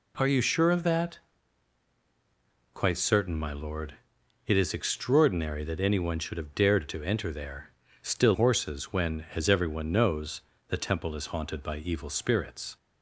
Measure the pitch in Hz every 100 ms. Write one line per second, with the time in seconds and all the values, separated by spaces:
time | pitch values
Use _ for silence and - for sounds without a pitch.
0 | _ - 135 135 - - 165 175 170 165
1 | 170 - _ _ _ _ _ _ _ _
2 | _ _ _ _ _ _ _ - 95 85
3 | - 104 92 80 76 73 76 76 78 -
4 | _ _ _ _ - 98 90 87 - -
5 | - 139 151 90 78 76 76 80 98 101
6 | 85 82 - 85 73 - 101 101 76 80
7 | 78 107 90 73 71 69 - _ _ _
8 | - - 120 95 123 117 - 71 - 92
9 | 85 80 80 87 82 98 85 78 78 95
10 | 113 76 78 - _ _ _ 92 - 90
11 | 82 76 - 85 73 78 78 78 87 80
12 | 76 - - 110 73 - - - _ _